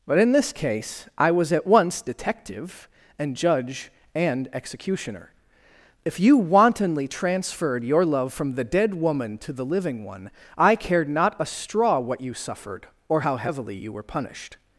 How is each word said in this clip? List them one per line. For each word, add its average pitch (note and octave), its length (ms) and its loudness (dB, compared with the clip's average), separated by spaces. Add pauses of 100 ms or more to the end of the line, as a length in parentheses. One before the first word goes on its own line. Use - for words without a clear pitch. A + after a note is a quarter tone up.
But D3 100 2
in A3+ 140 6
this C#4 200 2
case, - 560 -6 (100)
I E3 140 4
was E3+ 200 2
at D#3 140 2
once F#3 360 4
detective, - 840 -8 (300)
and C#3+ 180 -4
judge, C3+ 560 0 (220)
and C3+ 400 0
executioner. B2+ 800 -8 (680)
If - 140 -4
you B3 200 8
wantonly F#3+ 680 4
transferred F3 760 -2
your D#3 220 4
love C3+ 260 0
from C#3 220 -4
the C3 100 -2
dead F#3+ 300 0
woman C#3+ 440 -2
to - 140 -12
the B2+ 140 -6
living D3 380 -4
one, G2 260 -12 (260)
I G3+ 200 6
cared E3+ 340 0
not E3+ 300 0
a D#3 60 0
straw G#3 540 0
what B2 220 -4
you B2+ 120 -8
suffered G2+ 520 -12 (220)
or D#3 140 2
how C3+ 180 0
heavily A2 400 -6
you G#2+ 160 -10
were G#2 100 -10
punished. - 540 -10 (220)